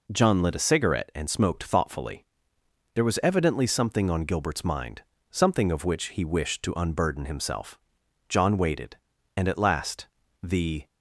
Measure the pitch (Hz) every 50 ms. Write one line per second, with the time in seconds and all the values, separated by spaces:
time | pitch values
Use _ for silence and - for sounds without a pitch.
0 | _ - 104 - 120 110 101 92 87 87 82 80 - - 156 160 127 87 71 57
1 | - - _ 73 76 73 - - 110 90 80 - - - - 92 - - - -
2 | 64 57 50 - _ _ _ _ _ _ _ _ _ _ _ _ _ _ _ 113
3 | 117 117 - - - 175 185 190 160 170 113 123 131 113 - - 120 113 - 110
4 | 98 92 85 82 80 73 95 80 71 80 76 - - 87 76 69 62 58 55 -
5 | _ _ _ _ _ _ - - 185 190 180 - 107 90 82 78 - 90 82 78
6 | - - - - 87 78 85 85 73 - - - - 101 - 82 87 85 78 82
7 | 82 80 69 73 71 69 78 67 - - 62 52 - - - _ _ _ _ _
8 | _ _ _ _ _ _ - 104 90 98 104 95 90 80 73 - 60 - - _
9 | _ _ _ _ _ _ _ 98 92 92 - - 104 101 85 71 - - - -
10 | - _ _ _ _ _ _ _ - 85 95 90 85 82 80 73 - _ _ _